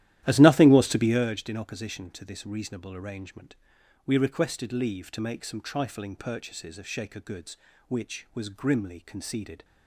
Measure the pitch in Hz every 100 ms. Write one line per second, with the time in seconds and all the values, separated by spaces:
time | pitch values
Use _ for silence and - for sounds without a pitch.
0 | _ _ - 127 156 143 151 135 - 117
1 | 113 120 117 107 - 110 104 98 110 -
2 | 90 - 101 95 104 107 104 95 95 92
3 | 101 98 95 - 90 - _ _ _ _
4 | - 135 131 - 160 - 120 123 127 92
5 | 87 - 110 117 - 110 - 143 131 -
6 | 101 92 - 117 - - 85 92 92 -
7 | 107 - - 95 - - _ _ _ 123
8 | - - - 123 104 98 131 135 95 87
9 | - 101 - 117 101 71 - _